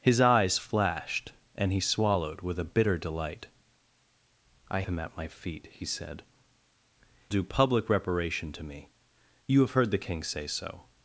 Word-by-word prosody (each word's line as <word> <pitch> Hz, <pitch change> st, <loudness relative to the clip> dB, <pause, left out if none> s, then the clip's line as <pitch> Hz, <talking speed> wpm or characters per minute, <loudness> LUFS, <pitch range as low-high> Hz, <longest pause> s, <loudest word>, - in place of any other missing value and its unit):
His 125 Hz, -1 st, +5 dB
eyes 115 Hz, -7 st, +7 dB
flashed, -, -, -1 dB, 0.2 s
and 100 Hz, -1 st, 0 dB
he 95 Hz, -, +1 dB
swallowed 95 Hz, -5 st, +1 dB
with 90 Hz, -1 st, -5 dB
a 90 Hz, -, -2 dB
bitter 100 Hz, +2 st, +2 dB
delight. 80 Hz, -1 st, -6 dB, 1.2 s
'I 95 Hz, -, -1 dB
him 90 Hz, -3 st, -4 dB
at 80 Hz, -, -9 dB
my -, -, -6 dB
feet,' -, -, -10 dB
he -, -, -12 dB
said. -, -, -6 dB, 1.1 s
'Do 100 Hz, -2 st, 0 dB
public 120 Hz, +1 st, +3 dB
reparation 90 Hz, -6 st, 0 dB
to 75 Hz, -, -11 dB
me. 70 Hz, -1 st, -14 dB, 0.6 s
You 135 Hz, +1 st, +6 dB
have 130 Hz, -, +3 dB
heard 125 Hz, -5 st, +3 dB
the 100 Hz, -, +3 dB
King 85 Hz, -5 st, -6 dB
say 75 Hz, -1 st, -4 dB
so.' -, -, -6 dB
95 Hz, 160 wpm, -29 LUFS, 80-110 Hz, 1.2 s, eyes